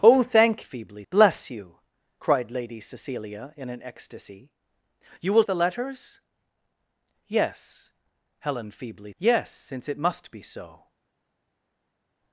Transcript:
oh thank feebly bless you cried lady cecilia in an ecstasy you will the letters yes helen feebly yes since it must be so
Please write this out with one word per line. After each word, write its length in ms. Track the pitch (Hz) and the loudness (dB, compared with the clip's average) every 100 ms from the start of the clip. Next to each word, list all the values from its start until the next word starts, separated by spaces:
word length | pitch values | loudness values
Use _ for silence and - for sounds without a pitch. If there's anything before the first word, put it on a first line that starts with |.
oh 200 | 220 262 | 10 8
thank 420 | 240 220 226 220 | 6 4 4 2
feebly 420 | - 123 95 104 101 | -8 -12 -12 -16 -2
bless 380 | 196 208 - - | 6 6 6 -2
you 300 | 117 92 _ _ _ _ _ | -4 -12 _ _ _ _ _
cried 320 | - 139 117 | 2 2 2
lady 300 | 123 120 113 | -6 -6 -6
cecilia 720 | - 120 - 120 107 104 135 | -6 -2 -4 -4 -8 -10 -12
in 140 | 151 127 | -12 -10
an 120 | 123 | -10
ecstasy 680 | 127 - - 113 - 98 135 _ _ _ _ _ - - | -12 -10 -10 -6 -6 -8 -20 _ _ _ _ _ -20 -8
you 100 | 175 | 2
will 140 | 214 208 | 4 4
the 100 | 180 | 2
letters 640 | 175 180 269 262 - - _ _ _ _ _ _ _ _ _ _ _ | 0 0 -8 -6 -8 -8 _ _ _ _ _ _ _ _ _ _ _
yes 640 | 214 127 - - - - _ _ _ _ _ | 0 0 -2 -6 -6 -10 _ _ _ _ _
helen 320 | 147 131 107 | -6 -4 -8
feebly 420 | - 120 98 104 - | -10 -12 -12 -16 -2
yes 340 | 202 226 - | 2 2 0
since 380 | - - 131 135 | -4 -4 -4 -6
it 100 | 143 | -2
must 320 | 165 170 - | 0 -2 -6
be 140 | 107 | -10
so 400 | - 104 85 80 _ _ _ _ _ _ _ _ _ _ _ _ _ _ _ | -8 -8 -10 -16 _ _ _ _ _ _ _ _ _ _ _ _ _ _ _